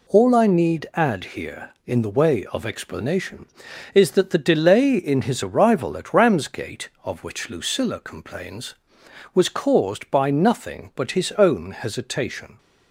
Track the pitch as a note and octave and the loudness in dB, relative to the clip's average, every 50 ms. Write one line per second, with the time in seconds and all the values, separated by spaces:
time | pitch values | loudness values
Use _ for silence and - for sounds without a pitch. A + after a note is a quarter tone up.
0 | _ _ - G3+ A#3+ B3+ B3 A#3 A3+ G#3 F#3 E3+ E3+ E3 E3 D3+ - - - E3 | _ _ 4 6 6 6 4 4 4 4 4 4 4 2 0 -2 -6 -6 -2 0
1 | D#3+ C#3 G#2+ F#2 F#2 - - G#2 E2 D2+ D2 - - - _ _ _ - B2+ A#2+ | 0 0 0 -4 -8 -12 -10 -10 -10 -10 -10 -14 -16 -18 _ _ _ -2 -2 -2
2 | A2 G#2 G2 C3 D#3 E3 C#3 G2 - - - F#2+ G#2+ G#2+ G2+ - - - F2+ F2 | -2 0 0 2 2 2 2 0 -4 -6 -8 -6 -6 -8 -8 -10 -12 -10 -10 -6
3 | G2+ C3+ F3+ F#3+ - - G#2 G2+ - _ _ - - - - - - - _ G3 | -4 -4 -4 -4 -4 -6 -14 -18 -20 _ _ -20 -20 -20 -18 -18 -18 2 _ 4
4 | G3 - - G3 F#3 - - F3 C#3 - E3 D#3 D#3 E3+ F#3+ A#3 C#4 C#4 C4 G3+ | 4 4 2 0 0 2 -2 0 2 2 0 4 6 6 6 6 4 2 0 0
5 | - D3+ C#3 C3 - B2+ B2+ - - F#2+ F#2+ C#3 F#3+ A#3 A3+ D#3+ G#2+ D2+ D#2+ E2+ | 0 0 -2 0 0 -2 -4 -4 -6 -4 2 2 4 4 4 2 -2 -6 -8 -8
6 | - - - F3 A3+ A#3+ G3+ D#3 B2 - - - - - - - - - _ _ | -10 0 2 4 4 4 4 0 -2 -6 -10 -10 -12 -12 -12 -16 -16 -18 _ _
7 | _ - F2+ E2 - - - - - - F2+ E2+ - - - - C4 G3+ A2 E2 | _ -10 -10 -8 -12 -12 -10 -10 -10 -10 -10 -8 -6 -6 -4 -2 -2 -4 -4 -8
8 | _ - - D#2 D#2+ - - E2+ F2+ F2+ F#2 A2+ B2+ - - _ _ _ _ _ | _ -16 -16 -16 -16 -14 -14 -12 -12 -12 -12 -14 -14 -14 -16 _ _ _ _ _
9 | _ - - - - - _ F3+ F3 - - - - C#4+ C4+ F#3 A2 F#2+ G#2+ - | _ -20 -20 -20 -20 -2 _ 0 0 0 -2 -4 0 2 2 2 2 0 -6 -8
10 | - _ - C#3 C3+ C#3+ C#3+ D3 F3+ A#3+ A3 - - - C#2 - - - _ - | -6 _ 0 2 2 2 2 4 2 2 2 0 -6 -14 -14 -14 -16 -14 _ -8
11 | C3 - - F#3 F3 - - - G3+ F3 B2+ F2 D#2+ F#2+ F#2+ - - A2+ - - | -8 -4 -4 -4 -4 -2 2 4 4 4 4 -2 -8 -14 -12 -8 -8 -8 -8 -8
12 | - _ - D#3 B2+ F#2+ - - - - - _ _ _ _ _ _ _ | -10 _ -6 -6 -6 -6 -8 -12 -16 -18 -20 _ _ _ _ _ _ _